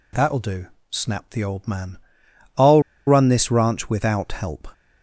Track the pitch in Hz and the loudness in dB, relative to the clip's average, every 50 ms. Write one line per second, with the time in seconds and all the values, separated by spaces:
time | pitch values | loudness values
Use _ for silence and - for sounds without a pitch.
0 | _ _ - 123 139 156 147 127 101 107 95 92 90 - _ _ _ _ - - | _ _ -2 -2 -2 0 -2 -4 -6 -6 -8 -8 -10 -14 _ _ _ _ -10 -8
1 | - - 104 95 - _ - 117 104 98 98 95 _ - 101 95 92 92 92 - | -6 -6 -6 -6 -8 _ -8 -6 -6 -4 -6 -8 _ -8 -8 -8 -8 -10 -14 -18
2 | _ _ _ _ _ _ _ _ _ _ _ - 135 143 151 156 143 _ _ _ | _ _ _ _ _ _ _ _ _ _ _ 4 6 6 6 6 4 _ _ _
3 | _ 139 139 139 135 127 123 117 - - 120 117 113 117 113 - - - 113 104 | _ 4 4 4 6 4 2 2 0 0 0 2 2 0 -2 -4 -6 -6 -4 -2
4 | - 110 107 101 95 - - - - 87 73 - - - - _ _ _ _ _ | -2 -2 -2 -2 -4 -6 -6 -6 -6 -8 -8 -10 -14 -20 -20 _ _ _ _ _